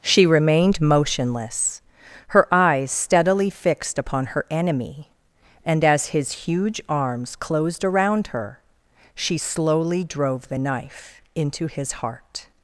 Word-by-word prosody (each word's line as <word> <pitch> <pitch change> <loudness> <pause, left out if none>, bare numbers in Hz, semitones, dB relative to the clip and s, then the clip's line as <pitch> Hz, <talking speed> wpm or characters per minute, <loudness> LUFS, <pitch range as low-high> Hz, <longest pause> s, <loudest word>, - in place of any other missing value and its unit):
She 195 - +6
remained 165 +3 +4
motionless, 125 -6 +1 0.5
her - - +6
eyes 165 -8 +4
steadily 190 +3 +3
fixed 175 -7 -2
upon 135 -1 -3
her 150 - -4
enemy, 155 -3 -3 0.6
and 160 -1 +1
as 150 -3 +4
his 150 -4 -2
huge 195 +6 -3
arms 125 -5 -3
closed 165 +2 -3
around 195 +2 +1
her, 115 -4 -8 0.5
she 175 - -2
slowly 165 +3 0
drove 140 -5 -4
the 135 - -6
knife 135 0 -6 0.2
into 155 +1 -3
his 140 -3 -5
heart. - - -10
155 Hz, 125 wpm, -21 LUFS, 135-175 Hz, 0.6 s, She